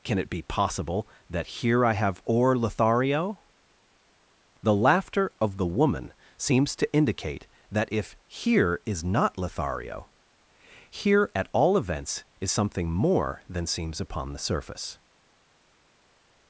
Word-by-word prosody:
Can - - -1
it - - -2
be - - -5
possible - - -2 0.2
that - - -6
here 120 +1 +4
I 115 - +5
have 100 -3 -1
or 125 +3 +4
Lothario? 125 - +1 1.2
The 110 - +5
laughter 190 - +3
of 105 -3 -1
the 95 - 0
woman 85 - +1 0.2
seems 140 0 +3
to - - -1
indicate 150 -1 0 0.2
that 105 +2 0
if 105 -4 -4
here 205 - +2
is 95 -7 -4
not 90 +1 +1
Lothario, 90 -1 -6 0.8
here 205 -1 +3
at - - -1
all 195 - +5
events 90 - -2 0.2
is 95 0 0
something 95 -5 0
more 85 - +1
than 85 -2 -5
seems 80 -2 -3
upon 70 +2 -7
the - - -11
surface. - - -5
110 Hz, 130 wpm, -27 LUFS, 90-140 Hz, 1.2 s, I